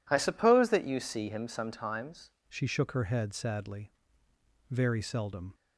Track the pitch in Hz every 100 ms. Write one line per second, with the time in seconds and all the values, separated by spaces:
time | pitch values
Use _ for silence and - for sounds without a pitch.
0 | - 139 - - 226 247 233 196 135 131
1 | - 117 107 107 117 - 113 110 107 110
2 | 135 170 - _ _ - 139 - 135 131
3 | 98 123 104 - 120 104 104 101 104 _
4 | _ _ _ _ _ _ _ 127 127 113
5 | 98 120 104 98 90 - _